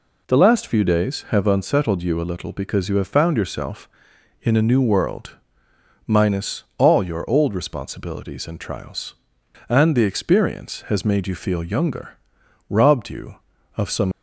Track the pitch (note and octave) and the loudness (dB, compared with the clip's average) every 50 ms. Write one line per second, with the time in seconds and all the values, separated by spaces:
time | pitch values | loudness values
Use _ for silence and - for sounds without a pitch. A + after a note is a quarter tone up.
0 | _ _ _ _ _ - C3+ C3+ F3 G#3+ A#3+ - - - - G#2+ G2+ F2 E2+ E2+ | _ _ _ _ _ 0 4 6 6 6 4 2 0 0 0 2 4 4 2 2
1 | F#2 B2 D3+ - - - - G#2 F#2+ G#2 G2 G2 F#2 - - C#3+ D3 - G2 F2 | 2 -2 -4 -8 -6 0 0 2 4 4 2 2 0 0 0 0 2 0 -2 0
2 | F2 F2+ E2 E2 E2+ F2 E2+ E2+ - F#2 F2+ - F#2+ - - G2+ F2+ G2 G2 G2+ | 0 -2 -2 -2 -2 -4 -6 -6 -8 -8 -6 -6 -6 -2 -2 -2 0 0 0 0
3 | F#2+ - - C#3+ D#3+ F3 D#3+ A#2 F#2+ - - - C#2+ C2+ G#2 - - _ _ _ | 0 2 0 2 2 2 0 0 -2 -2 -4 -6 -6 -6 -8 -12 -16 _ _ _
4 | _ _ _ _ _ _ _ _ _ A#2+ A2 A2+ A2 A2+ B2 C3+ C3 A2+ G#2 F#2+ | _ _ _ _ _ _ _ _ _ 2 2 2 4 4 2 2 2 2 2 2
5 | E2 A#1+ G1+ G#1+ - - - _ _ _ _ _ _ _ _ _ _ _ _ _ | 2 0 -4 -10 -14 -16 -20 _ _ _ _ _ _ _ _ _ _ _ _ _
6 | _ - A2 G#2+ G#2+ G#2 G2+ G2 G2 - - - _ _ _ - B2+ D3+ E3+ B2+ | _ 0 2 4 4 2 0 -2 -4 -8 -12 -12 _ _ _ 2 4 4 4 4
7 | F#2+ F2 E2+ E2 - - A2+ D3 D3+ B2+ G2+ F2+ E2 - - D2 C#2 - - - | 0 -2 -4 -6 -4 0 0 2 2 0 -2 -4 -6 -6 -8 -8 -8 -8 -12 -10
8 | - F2+ D#2+ E2+ - - C#2+ C2+ - - E2 D#2+ - - D2+ A1 G1+ - - - | -8 -8 -8 -8 -10 -10 -12 -10 -10 -12 -12 -12 -10 -10 -10 -10 -10 -12 -12 -12
9 | - - - _ _ _ _ _ _ _ _ - - - A#2+ C3 D#3 E3 D3 B2 | -12 -12 -16 _ _ _ _ _ _ _ _ -20 -6 0 2 2 4 4 4 2
10 | A2 G2 - - - - F3 G#3+ G3 - - G1+ - - - - - - A2 F#2+ | 2 2 0 -6 0 2 2 2 2 0 -4 -8 -12 -14 -14 -16 -4 -2 -2 0
11 | - G#2+ G2+ G2+ F2+ G2 F2+ - - F#2+ F2+ E2+ E2+ E2+ G2 B2+ E3+ D#3+ - - | 0 0 0 0 0 -2 -6 -4 -4 -4 -4 -4 -4 -4 -2 -2 -2 -2 -4 -6
12 | - - - _ _ _ _ _ _ _ _ _ _ _ G2 G#2+ A#2+ C#3+ D3 B2 | -12 -14 -20 _ _ _ _ _ _ _ _ _ _ _ 2 4 4 4 4 2
13 | - - - A1 A1 C2+ F#2+ - _ _ _ _ _ _ _ - G#2 - - - | -2 -10 -12 -12 -12 -14 -16 -20 _ _ _ _ _ _ _ -4 -4 -2 0 0
14 | G#2 F#2+ F#2 _ | 0 0 0 _